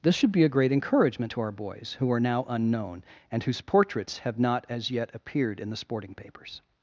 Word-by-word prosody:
This 170 +3 +5
should 275 -6 +4
be 175 -5 +6
a 155 - +6
great 135 -1 +3
encouragement 140 - +2
to 120 - -4
our 110 -1 -3
boys 105 +2 -9
who 130 -2 +1
are 120 -1 +2
now 120 +1 +1
unknown, 115 -6 -2 0.3
and 115 +1 -2
whose 130 -2 -2
portraits 200 +1 +2
have 120 -2 -5
not 125 0 +2
as 120 -1 -3
yet 120 -2 -3
appeared 115 -1 -3
in 105 - -7
the - - -6
sporting 110 -3 -8
papers. 100 0 -16
120 Hz, 220 wpm, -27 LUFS, 110-130 Hz, 0.3 s, be